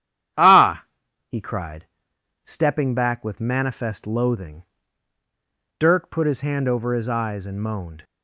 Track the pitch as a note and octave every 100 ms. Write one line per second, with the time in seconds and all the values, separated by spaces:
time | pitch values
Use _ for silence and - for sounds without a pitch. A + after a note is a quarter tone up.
0 | _ _ _ - F3+ F#3 A2 F2+ _ _
1 | _ _ _ A#2+ - G#2 E2 D#2 - _
2 | _ _ _ _ - - D3+ D3 C3+ B2
3 | B2 A#2+ A2 G2+ A2+ B2+ C3+ - A#2 G#2
4 | G#2+ A2+ B2 A2+ E2 D2+ - _ _ _
5 | _ _ _ _ _ _ _ _ D#3+ F3+
6 | - E3 D3+ C3+ C#3+ C#3+ C3 B2 A#2+ A#2+
7 | A2+ A#2 A2 G#2 G2 G2 A2 G#2+ E2+ D#2+
8 | - _